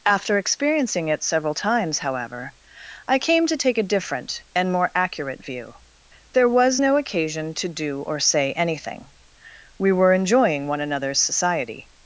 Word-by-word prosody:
After 205 0 +2
experiencing 245 - 0
it 155 - -1
several 155 -2 -1
times, 205 -3 -1
however, 125 -2 -7 0.5
I 265 - +3
came 330 +4 +3
to 320 - 0
take 255 -3 +1
a 220 - +2
different 200 -2 -4
and 180 +1 +1
more 180 0 +1
accurate 165 -7 -3
view. 125 -4 -11 0.6
There 250 -1 +5
was 250 +2 +3
no 275 +1 +3
occasion 160 - -3
to 185 - -3
do 150 -4 -6
or 155 0 -5
say 140 -1 +3
anything. 165 -3 -4 0.7
We 195 0 +3
were 185 0 +5
enjoying 185 - +2
one 145 0 -3
another's 140 -2 -2
society. 180 -1 0
180 Hz, 155 wpm, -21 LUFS, 150-225 Hz, 0.7 s, There